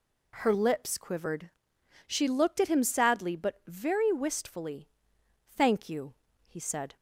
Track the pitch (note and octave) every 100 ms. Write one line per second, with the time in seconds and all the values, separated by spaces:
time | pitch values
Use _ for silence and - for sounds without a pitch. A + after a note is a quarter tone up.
0 | _ _ _ - A#3 G3+ A3 A#3 - -
1 | - F3 D#3+ D#3 E3+ _ _ _ _ -
2 | _ - C#4+ C4 E4+ - F#4+ D#4 A#3+ -
3 | A#3+ A#3+ F3 E3+ G3+ - - F3 C4 G4+
4 | A4 D#4 D4 - - F3+ D#3+ C#3+ D3 _
5 | _ _ _ _ _ - C4 G#3 - D#3
6 | C#3+ - _ _ _ F3+ - D3+ C#3 -